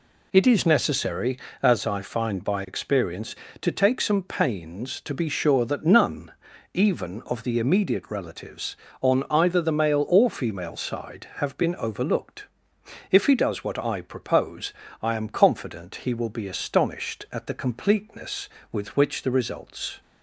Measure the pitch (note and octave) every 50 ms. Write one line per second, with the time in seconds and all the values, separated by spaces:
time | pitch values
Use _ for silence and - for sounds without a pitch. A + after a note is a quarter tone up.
0 | _ _ _ _ _ _ - F#3+ F#3 B3+ A#3+ - - E3 D#3 B2 - - C3+ -
1 | - F#2 F2 F2+ G#2 B2 B2+ - - - - - - B2+ A#2+ G#2 - A2+ G2+ G2
2 | F#2+ - - A#2 A2+ A2+ G2+ F#2 F#2 A2 G2+ G2 G2 F#2+ - - - - C#3 C3+
3 | A2+ F2+ F2 F#2+ A2 - - - - - - - - F#3 C3+ - G3 G#3+ B3+ B3+
4 | - - G#3 G3 F#3 _ - - F3 C3+ G#2 F2+ E2 D#2 E2+ F#2+ A#2+ - - -
5 | _ - C3+ C3+ E3 D3+ - - - D#3 C#3 B2+ A#2+ A#2 C#3+ C3+ - D#3+ G3+ A#3
6 | F3 F2+ D#2 D#2+ E2 E2 - _ _ - - - _ _ _ F3 G#3 G#3 E3+ G#2
7 | G2 F2 F#2 A2+ - - B2+ A2+ - B2+ A#2 A#2 A2+ C3 E3+ G#3+ G3+ D3 A#2 F#2+
8 | - - G#2+ G2+ F2+ E2 - - - - - - - - - _ - - - -
9 | - C3 C3 B2+ - - D3+ D#3 E3+ F3+ E3 F3+ D#3+ D#3+ D3+ D3+ D#3 D3+ D3 D3
10 | D3 D3 F3 G3 B3 A3 - - C3+ A2+ G2 G2 F2 E2+ - - - - - D#2+
11 | D#2+ D#2+ D2+ - - - - - D3 C#3 - - E3 E3 F3 - B2 A2+ G#2+ -
12 | C3 D#3+ F#3+ - - - _ - - _ _ _ _ _ _ _ _ - - -
13 | - _ - G3+ - - C#4 A3 D3 A2+ G2+ - - G#2+ F#2 - - A#2 G#2 F#2
14 | F2+ _ - G#2 _ - E3+ D#3 F#2+ D#2 E2+ E2+ - - - - - - - _
15 | - A2+ A2+ A2 A2 G#2+ - - G3+ F3+ B2 - - - - F2 E2+ F#2+ - -
16 | - B2+ A#2+ A2+ A#2 A2 G#2+ A2+ G#2 F#2+ F#2+ - - - - F3+ D3+ G2+ D2 -
17 | - - - _ - _ - A#2 - - C3 - - B2+ A#2 - - G3 A3 G#3
18 | G#3+ - - G#2+ - - - - - - - - - _ - G#2 G2+ - - C#3
19 | D3 D3 - - - C3 B2 C3 A2+ - E2 D2 - - - - - - - -
20 | _ _ _ _